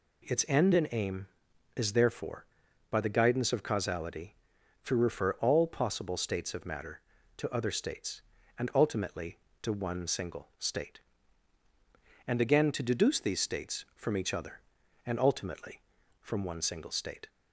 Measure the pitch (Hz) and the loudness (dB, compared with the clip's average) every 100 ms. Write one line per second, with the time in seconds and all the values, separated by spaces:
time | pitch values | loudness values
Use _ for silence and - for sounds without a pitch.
0 | _ _ - 123 - 139 190 185 151 117 | _ _ -4 -2 2 4 6 6 4 0
1 | 98 95 95 _ _ _ _ - 107 113 | -2 -4 -10 _ _ _ _ -4 2 4
2 | 120 - 82 80 _ _ _ _ _ 110 | 4 2 -10 -10 _ _ _ _ _ 0
3 | 104 107 117 127 113 110 - 104 98 87 | 2 4 4 4 0 -2 0 -2 0 -4
4 | 82 80 87 _ _ _ _ _ - 123 | -6 -8 -14 _ _ _ _ _ -2 2
5 | 117 - 95 - 117 156 165 - 113 - | 2 2 -2 2 4 4 2 0 -2 -2
6 | 90 90 - 90 - 90 87 76 76 78 | -6 -4 -2 -4 -4 -8 -8 -8 -10 -16
7 | _ _ _ - - 120 110 - - - | _ _ _ -8 -4 -2 -2 -4 -6 -8
8 | - - _ _ _ - 123 131 151 117 | -10 -12 _ _ _ -6 0 4 4 2
9 | 92 - 85 - _ _ - 104 92 90 | -4 -6 -10 -12 _ _ -4 -2 -2 -4
10 | 85 - 87 76 - _ - 101 - - | -4 -4 -4 -8 -14 _ -6 -6 -8 -14
11 | _ _ _ _ _ _ _ _ _ _ | _ _ _ _ _ _ _ _ _ _
12 | _ - - 123 117 147 151 - 120 120 | _ -14 -4 0 4 6 4 0 0 4
13 | 233 - 104 92 - 78 76 - - _ | 4 4 0 0 -2 -4 -6 -10 -10 _
14 | - 101 90 90 80 - _ _ _ _ | -4 -2 -2 -4 -6 -16 _ _ _ _
15 | - - 135 - 92 - - - _ _ | -6 2 2 2 -8 -8 -12 -18 _ _
16 | _ _ - 104 92 82 - 82 - - | _ _ -6 -4 -4 -4 -6 -6 -8 -8
17 | - - - _ _ | -8 -12 -18 _ _